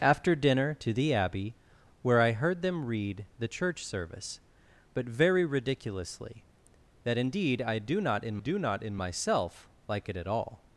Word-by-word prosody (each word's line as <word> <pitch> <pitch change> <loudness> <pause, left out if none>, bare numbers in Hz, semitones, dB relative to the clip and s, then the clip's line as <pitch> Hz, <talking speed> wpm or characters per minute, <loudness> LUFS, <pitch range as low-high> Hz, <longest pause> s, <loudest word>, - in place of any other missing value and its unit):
After 150 +5 +6
dinner 140 0 +4
to 115 -5 -2
the 145 +6 +3
Abbey, 100 +2 -1 0.4
where 120 -2 +6
I 115 0 +7
heard 170 +10 0
them 175 -5 0
read 105 -3 -4
the 115 -1 -3
church 180 -3 -2
service, 90 -5 -7 0.5
but 125 -1 -3
very 175 +9 +5
ridiculously, 130 - -4 0.6
that 120 0 0
indeed 130 +1 +1
I 115 -3 0
do 140 - -1
not 115 - +1
in 115 -2 -5
do 145 - -2
not 185 - -1
in 110 -2 -6
myself 90 -5 -1 0.2
like 105 0 -4
it 100 - -6
at 85 - -7
all. - - -3
120 Hz, 165 wpm, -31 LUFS, 105-150 Hz, 0.6 s, I